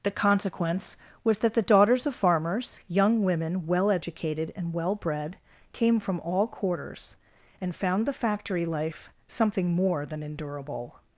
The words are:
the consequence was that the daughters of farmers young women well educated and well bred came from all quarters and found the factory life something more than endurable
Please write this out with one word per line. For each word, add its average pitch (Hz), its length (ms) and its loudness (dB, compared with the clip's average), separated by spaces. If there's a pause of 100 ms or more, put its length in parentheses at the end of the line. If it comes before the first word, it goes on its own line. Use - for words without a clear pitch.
the 202 80 0
consequence 190 840 0 (260)
was 220 160 2
that 226 140 2
the 226 80 2
daughters 214 460 6
of 277 80 -2
farmers 175 760 0
young 202 340 4
women 170 440 0
well 185 240 2
educated 160 640 -2
and 170 180 -4
well 170 220 -2
bred 151 420 -4 (360)
came 233 260 2
from 185 220 -2
all 185 260 0
quarters - 680 -6 (440)
and 180 140 -4
found 196 320 0
the 277 60 -2
factory 208 520 -2
life 160 460 -4 (160)
something 190 460 0
more 170 340 0
than 151 160 -8
endurable 143 760 -8 (160)